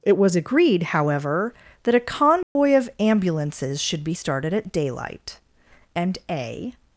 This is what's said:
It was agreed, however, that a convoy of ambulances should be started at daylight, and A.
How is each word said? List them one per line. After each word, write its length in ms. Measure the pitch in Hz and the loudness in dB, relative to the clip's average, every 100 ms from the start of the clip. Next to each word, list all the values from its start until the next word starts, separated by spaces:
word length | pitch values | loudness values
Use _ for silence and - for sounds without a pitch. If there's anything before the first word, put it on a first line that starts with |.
It 140 | 208 190 | 2 4
was 180 | 196 | 4
agreed, 480 | 175 156 277 349 180 | 2 0 2 4 2
however, 680 | 165 160 147 147 143 160 226 - - _ | 0 0 0 0 -2 -4 -4 -10 -20 _
that 120 | - | 2
a 40 | 240 | 2
convoy 720 | 240 - 294 349 359 285 285 | 0 2 4 4 0 0 4
of 160 | 269 240 - | 4 2 0
ambulances 800 | 214 220 185 160 151 - 135 139 | 2 2 2 0 -4 -4 -6 -4
should 220 | - 160 | -4 -4
be 100 | 151 | -4
started 440 | 175 - 135 156 | -4 -4 -2 -2
at 180 | 202 190 | -4 -4
daylight, 680 | 175 143 120 127 - - - _ _ _ - _ | -4 -4 -6 -12 -12 -16 -20 _ _ _ -20 _
and 240 | 170 180 185 - | -4 -4 -4 -8
A. 440 | 160 117 - 233 - _ | -8 -8 -10 -12 -14 _